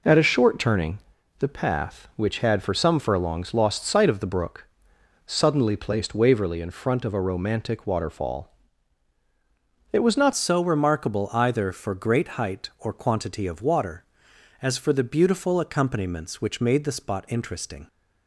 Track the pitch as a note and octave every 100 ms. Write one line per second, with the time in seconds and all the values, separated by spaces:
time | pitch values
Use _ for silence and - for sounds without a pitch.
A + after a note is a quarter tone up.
0 | D#3+ D#3 D#3 - B3 - A#2 G2+ D#2+ G2+
1 | - _ _ _ C#3 - C#3 D#2 D2 -
2 | - - G#2 - A#2 G2+ - - E3+ D#3+
3 | - G2 F2 E2 F2+ A2+ G#2+ - - G3+
4 | G3+ G2+ G2 F#2 E2+ - - _ _ _
5 | _ _ - - D#3 D3 A2+ G#2 - A2
6 | G#2 G#2+ A#2+ A#2 F#2 E2+ E2+ - C3 B2+
7 | A#2+ G2 F#2+ F2+ G2 A2+ - A2+ - F2+
8 | D#2+ - B1+ B1+ - _ _ _ _ _
9 | _ _ _ _ _ _ _ _ _ G#3+
10 | A#3 B3 C#4+ - - F3 F3 D3+ D3 D3+
11 | B2 G#2 G2+ A#2 B2 A2+ G2 - - F#2+
12 | A2 B2 - - G#2+ F#2+ - _ A2+ -
13 | B2+ A2 G#2+ - F#2 E2 B2 E3 G2 D2+
14 | _ _ _ - _ _ C3 C3 - C3+
15 | A#2+ D3+ F#3 F#3 F#3 F3+ D#3+ - C3 A2+
16 | F#2 E2+ F2 - G#2+ - A#2+ C#3 D3 C3
17 | - F#2+ - A#2 A#2+ E2 - D2 C#2 _
18 | _ _